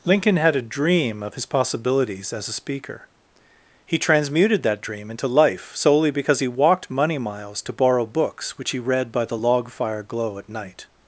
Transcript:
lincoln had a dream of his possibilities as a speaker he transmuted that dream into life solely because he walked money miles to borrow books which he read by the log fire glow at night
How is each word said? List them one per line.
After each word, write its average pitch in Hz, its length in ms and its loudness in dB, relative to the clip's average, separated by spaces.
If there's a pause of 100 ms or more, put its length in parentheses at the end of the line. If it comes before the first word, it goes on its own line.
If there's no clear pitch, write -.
lincoln 190 340 4
had 156 180 4
a 135 60 2
dream 131 600 0
of 104 140 -8
his 123 100 -8
possibilities 120 880 -2
as 110 160 -8
a 113 40 -8
speaker 135 560 -10 (760)
he 165 140 -2
transmuted 156 640 2
that 107 180 0
dream 107 300 -10
into 113 160 -6
life 127 480 2
solely 151 360 4
because 139 280 0
he 131 100 -2
walked 147 400 2
money 147 300 -2
miles 104 440 -8
to - 100 -8
borrow 127 340 2
books 120 500 -4
which 131 140 -8
he 131 80 -4
read 127 320 -2
by 120 140 -2
the 117 120 -4
log 120 340 0
fire 110 340 -4
glow 113 340 -6
at 98 100 -14
night 104 400 -12 (200)